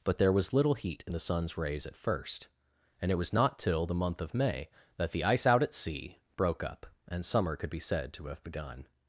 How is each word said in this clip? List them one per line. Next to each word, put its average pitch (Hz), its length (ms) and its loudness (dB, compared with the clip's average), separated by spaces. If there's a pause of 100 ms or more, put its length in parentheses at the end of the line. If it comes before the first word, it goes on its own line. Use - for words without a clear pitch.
But 92 140 2
there 95 140 6
was 95 220 4
little 143 200 4
heat - 320 -4
in 92 80 -4
the 85 80 -2
sun's 85 380 0
rays 73 280 -2
at - 100 -10
first, - 520 -4 (540)
and 92 100 0
it 92 40 4
was 87 180 -2
not 123 260 2
till 85 260 2
the 87 80 -2
month 87 280 0
of - 120 -6
May 113 360 -2 (280)
that 87 140 -2
the 78 120 -2
ice 117 220 2
out 123 180 6
at - 100 -4
sea 71 440 -6 (180)
broke 87 280 0
up - 220 -8 (220)
and 87 180 -4
summer 90 300 2
could 78 140 -6
be 82 100 -6
said 73 340 -4
to 73 140 -10
have - 160 -10
begun. 71 420 -10 (220)